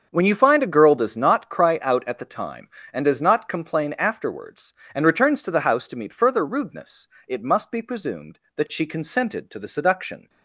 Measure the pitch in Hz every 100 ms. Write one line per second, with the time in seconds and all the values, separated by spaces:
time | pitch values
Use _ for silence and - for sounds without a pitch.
0 | _ 170 190 208 269 302 240 147 151 139
1 | 110 110 139 214 - - 170 165 131 127
2 | - 120 - - 85 60 - - - 135
3 | 143 135 165 226 - 175 165 156 147 147
4 | 190 226 127 - 50 - - _ - 139
5 | 160 160 277 277 - 160 143 120 - 123
6 | 104 - 247 254 151 262 226 76 62 -
7 | - _ - 127 123 202 - 226 226 240
8 | 147 85 76 - _ - 151 - 156 160
9 | 156 247 240 87 69 107 101 - 160 185
10 | - 78 _ _